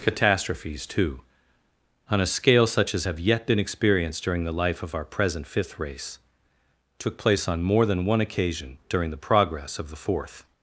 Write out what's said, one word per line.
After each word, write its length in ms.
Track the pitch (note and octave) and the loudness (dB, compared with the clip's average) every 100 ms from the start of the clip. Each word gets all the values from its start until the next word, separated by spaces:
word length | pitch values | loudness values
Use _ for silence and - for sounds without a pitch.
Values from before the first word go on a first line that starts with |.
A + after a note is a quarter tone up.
Catastrophes, 840 | - - A2 F#2+ - F2 E2 C#2+ - | -2 2 2 2 -2 -6 -8 -10 -6
too, 340 | - E2+ C2+ _ _ _ _ _ _ _ _ _ | -2 -2 -2 _ _ _ _ _ _ _ _ _
on 100 | G#2 | 0
a 60 | |
scale 420 | F#2 - - A#2+ A2+ | 0 2 6 6 6
such 260 | - G2 | 2 0
as 120 | F#2+ | 0
have 160 | F#2 D#2+ | -4 -2
yet 280 | F2+ A2+ - | 0 0 2
been 120 | G#2+ | 0
experienced 640 | F#2+ - G#2+ F#2+ E2 D#2+ | 0 0 2 2 0 -4
during 220 | - F2 | -2 -2
the 80 | E2 | -2
life 280 | E2 F2 E2 | 0 -2 -2
of 140 | E2+ | -6
our 100 | D#2+ | -8
present 400 | D2+ - G2 D#2+ | -6 -2 -2 -2
Fifth 340 | D2 - F#2+ - | -4 -4 -4 -6
Race, 400 | D2+ C#2 - - _ _ _ _ _ _ _ _ | -8 -8 -14 -16 _ _ _ _ _ _ _ _
took 180 | A2+ - | -8 0
place 300 | A2+ G2 - | 2 2 0
on 160 | E2 | -2
more 220 | F2+ A2 | 2 2
than 200 | A2+ F2+ | 4 2
one 160 | F#2 A2 | 2 0
occasion 580 | G#2+ - F2+ D#2+ C2 C2 _ | 0 -2 -2 -4 -10 -18 _
during 220 | F2+ E2 | -2 -2
the 60 | D2+ | -6
progress 640 | - G#2+ F#2 D2+ C#2+ - | 2 4 4 -2 -10 -10
of 120 | D2 | -10
the 60 | D#2 | -8
Fourth. 480 | - E2+ - - _ _ | -4 -4 -4 -18 _ _